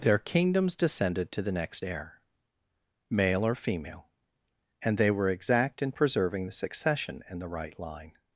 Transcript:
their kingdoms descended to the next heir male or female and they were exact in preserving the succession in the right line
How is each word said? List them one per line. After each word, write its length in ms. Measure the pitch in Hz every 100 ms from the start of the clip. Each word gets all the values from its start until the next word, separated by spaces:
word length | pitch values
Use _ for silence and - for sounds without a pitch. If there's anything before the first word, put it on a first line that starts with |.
their 160 | 120 104
kingdoms 580 | - 170 180 185 185
descended 560 | - 165 - 92 90 87
to 120 | -
the 80 | 98
next 340 | 90 82 -
heir 380 | 92 82 80 - _ _ _ _ _ _ _ _ _
male 340 | 104 95 95
or 120 | 110 123
female 500 | - 87 73 80 _ _ _ _ _ _ _ _
and 160 | 117 107
they 140 | 104
were 180 | 101 98
exact 540 | 92 - 120 135 -
in 80 | 135
preserving 560 | - 147 110 92 98
the 80 | 92
succession 720 | - - - 160 147 - - -
in 80 | 92
the 100 | 87
right 300 | 85 78 -
line 340 | 82 76 78 _ _